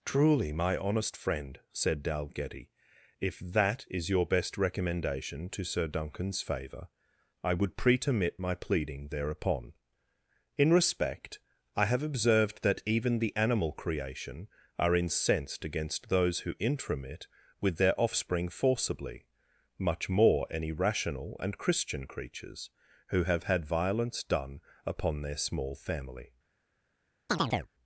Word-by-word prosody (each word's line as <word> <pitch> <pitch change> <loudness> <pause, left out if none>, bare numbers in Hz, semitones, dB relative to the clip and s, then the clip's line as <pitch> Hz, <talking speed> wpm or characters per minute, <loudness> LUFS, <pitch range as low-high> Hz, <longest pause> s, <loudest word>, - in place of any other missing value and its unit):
"Truly, 145 - +4
my 85 +4 +1
honest 105 +2 0
friend," 70 -2 -4
said 75 -3 0
Dalgetty, 75 -1 -5 0.5
"if - - -3
that 100 +7 +1
is 90 -2 -3
your 90 -2 +3
best 90 +1 +1
recommendation 85 -5 -2
to 95 - -5
Sir 85 -2 -1
Duncan's 80 +5 -3
favour, 65 -4 -7 0.5
I 90 - +2
would 95 +2 -1
pretermit 125 -6 +3
my 90 -1 -2
pleading 75 -5 -2
thereupon, 75 -5 -3 0.8
in 145 +3 +6
respect 175 -1 +2 0.4
I 105 - +4
have 125 +6 +1
observed 115 -7 +3
that 100 -3 +2
even 115 +2 +2
the 115 -2 0
animal 110 -7 +2
creation 75 -5 -6 0.3
are 85 0 +4
incensed 85 -5 +1
against 80 0 -4
those 90 -2 +3
who 85 - -5
intromit 95 - -3 0.3
with 95 -5 +1
their 95 +1 +4
offspring 90 -6 +1
forcibly, 130 +6 0 0.5
much 85 -2 -1
more 105 +4 +6
any 80 0 -3
rational 80 - -1
and - - -4
Christian 65 - 0
creatures, - - -10 0.4
who 90 -1 +2
have 85 -1 +1
had 90 -3 +1
violence 95 +10 0
done 70 +1 -2 0.2
upon 75 -2 -2
their 75 0 -6
small 70 -2 -2
family. 65 -4 -7
90 Hz, 125 wpm, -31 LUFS, 75-105 Hz, 0.8 s, in